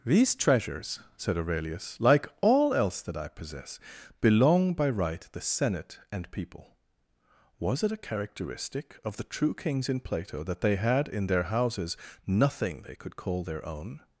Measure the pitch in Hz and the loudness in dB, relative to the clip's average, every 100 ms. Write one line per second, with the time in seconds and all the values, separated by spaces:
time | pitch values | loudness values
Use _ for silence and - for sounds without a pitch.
0 | 113 180 254 - - 123 - 73 - - | 4 4 4 2 4 4 2 -8 -8 -12
1 | - _ - 85 82 82 80 80 - - | -14 _ -2 0 0 -2 -2 -8 -10 2
2 | 117 147 - _ 202 269 294 143 101 - | 4 4 2 _ 4 4 4 2 0 -2
3 | - 82 76 - 78 71 - - - - | -8 -8 -8 -10 -12 -12 -14 -18 -18 -20
4 | - - 110 107 135 180 185 170 143 110 | -20 2 6 6 6 6 2 0 0 2
5 | 82 82 - - - - 135 87 - - | 0 -2 -10 -8 -4 0 0 -2 -6 -18
6 | _ 101 85 - 87 - - _ _ _ | _ -8 -6 -8 -8 -12 -20 _ _ _
7 | _ _ _ _ _ _ 87 135 214 214 | _ _ _ _ _ _ -2 0 -2 -4
8 | - 107 101 - 78 - - 135 - - | -6 -4 -4 -6 -8 -6 -8 -8 -10 -8
9 | 110 - - - 156 - 156 135 127 131 | -8 -6 -10 -2 -2 0 -2 -2 0 -2
10 | - 85 85 73 82 87 107 98 113 131 | -2 -4 -4 -6 -4 0 2 2 2 2
11 | 151 107 95 92 87 110 123 107 85 - | 0 -2 2 2 2 0 0 -2 -6 -8
12 | - - - 98 139 - 98 71 - - | -14 -12 0 4 4 2 -4 -4 -14 -12
13 | - - 95 90 85 80 - 76 90 143 | -12 -8 -4 -4 -4 -6 -6 -8 -10 -14
14 | _ _ | _ _